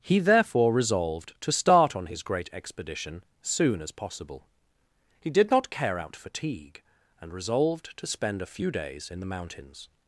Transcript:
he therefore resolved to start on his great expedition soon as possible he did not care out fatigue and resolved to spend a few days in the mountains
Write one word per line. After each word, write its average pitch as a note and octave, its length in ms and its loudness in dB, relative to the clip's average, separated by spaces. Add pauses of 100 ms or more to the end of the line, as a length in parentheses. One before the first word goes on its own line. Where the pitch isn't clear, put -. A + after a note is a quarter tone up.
he F#3+ 180 2
therefore E3+ 540 6
resolved F#2 680 0
to - 100 -4
start F3 440 6
on F2+ 120 -6
his E2 160 -10
great F2+ 280 -4
expedition E2 720 -12 (180)
soon A#2 400 0
as - 100 -10
possible C#2+ 560 -12 (720)
he - 100 -6
did G3 220 4
not C4 180 2
care G2 300 -2
out E2 180 -8
fatigue E2 680 -10 (380)
and E2+ 120 -12
resolved B2+ 640 -2
to E3 100 -12
spend G#2 340 -4
a F#2 60 -6
few F#3 240 -4
days D2+ 400 -8
in F2 80 -10
the F#2+ 80 -8
mountains E2+ 640 -12 (180)